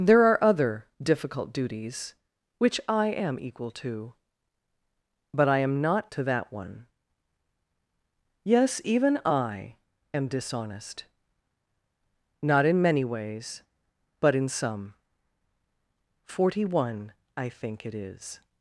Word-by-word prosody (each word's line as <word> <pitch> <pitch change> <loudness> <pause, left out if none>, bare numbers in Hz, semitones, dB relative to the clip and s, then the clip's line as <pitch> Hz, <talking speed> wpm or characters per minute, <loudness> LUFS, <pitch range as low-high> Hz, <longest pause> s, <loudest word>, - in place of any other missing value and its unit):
There 220 +5 +9
are 225 -1 +6
other 125 - +3
difficult 150 0 -2
duties 120 -3 -6 0.4
which 245 +1 +2
I 215 -1 +2
am 140 -10 -3
equal 120 -2 -9 0.2
to, 115 -1 -8 1.2
but 145 0 +4
I 135 0 +4
am 135 +1 0
not 190 +9 +1
to 140 - -5
that 125 -3 -2
one. 105 +4 -13 1.6
Yes, 245 +5 +4
even 275 +6 +2
I 120 -7 -1 0.4
am 140 -2 -1
dishonest. 115 -5 -7 1.4
Not 145 -1 +5
in 170 +4 +4
many 160 -6 +4
ways, 110 -2 -8 0.6
but 145 -3 +6
in 135 0 0
some. 105 -5 -5 1.3
Forty 185 +3 0
one, 120 - -2 0.2
I 130 -3 -5
think 115 -3 -10
it 115 -2 -9
is. 95 -3 -11
135 Hz, 115 wpm, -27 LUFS, 115-175 Hz, 1.6 s, There